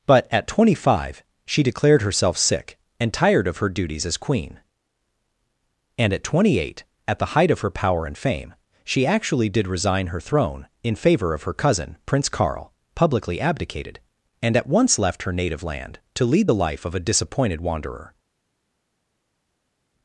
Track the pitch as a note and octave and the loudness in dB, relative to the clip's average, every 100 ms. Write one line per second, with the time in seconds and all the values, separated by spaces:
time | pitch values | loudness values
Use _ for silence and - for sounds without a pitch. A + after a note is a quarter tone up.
0 | - C3 - A2 - - A3 D#3+ C#3 G2 | 6 4 4 -2 0 2 4 4 2 2
1 | C#2 - _ _ - - B2+ - D3 D3 | -2 -14 _ _ -4 0 0 2 4 6
2 | G#2 - F#2+ E2 - F2 - - _ _ | 4 2 0 2 0 -2 -6 -20 _ _
3 | A#2 - F3+ F3 F2+ E2 G2+ F#2 F2 D#2 | -4 2 4 4 2 -2 -2 -2 -4 -4
4 | E2 - - B2+ C#2+ - _ _ _ _ | -6 -6 -2 -4 -4 -16 _ _ _ _
5 | _ _ _ _ _ _ _ _ _ - | _ _ _ _ _ _ _ _ _ 0
6 | A2 F#2+ - D3+ G#3+ A2 C#2 - - _ | 0 0 0 2 4 2 -2 -8 -20 _
7 | - G#2 F#2+ D3 F3 B2 G2+ - F#2+ F2 | -6 -2 0 2 4 2 -2 -2 0 0
8 | D#2+ D2+ C#3 D#2 B1+ - _ _ - C#3 | -2 -6 -4 -4 -8 -20 _ _ -4 0
9 | C3 A3 - C#3 A2 A2 F#2 F#2 G2 F#2+ | 2 0 0 0 2 0 -2 -2 0 0
10 | F2+ F2 - D3 F#2+ C2+ - _ A#2+ G#2+ | -2 -8 -2 0 0 -6 -16 _ -4 0
11 | E3 E3+ F2 D#2 - - D3 F#2+ D2+ D#2+ | 2 2 0 -2 -6 -2 0 0 -4 -12
12 | - C#3 - - F2+ A#1 - _ _ - | -4 -2 -2 -2 -2 -2 -12 _ _ 0
13 | E3+ A#2+ - F2 C3+ C3 E2+ D2+ A1 - | 2 2 -2 -4 -4 -4 -6 -8 -12 -16
14 | _ _ _ _ A#2 A2+ B2+ F#3 G#3 - | _ _ _ _ 0 0 2 2 2 2
15 | F#2+ - - F2+ F2+ D2+ E2 C#2+ B1 - | 0 -2 -4 -2 -2 -4 -6 -8 -10 -18
16 | _ - A#2+ F3 F#3+ G#2+ E2 C#2+ F2 F2+ | _ -2 2 4 2 2 0 -2 -6 -4
17 | F2 G#2 F#2 - A#2+ D#2+ F2 D#2+ C#2+ A#1 | -2 -2 -2 -2 -2 -2 -4 -4 -6 -12
18 | - _ _ _ _ _ _ _ _ _ | -16 _ _ _ _ _ _ _ _ _
19 | _ _ _ _ _ _ _ _ _ _ | _ _ _ _ _ _ _ _ _ _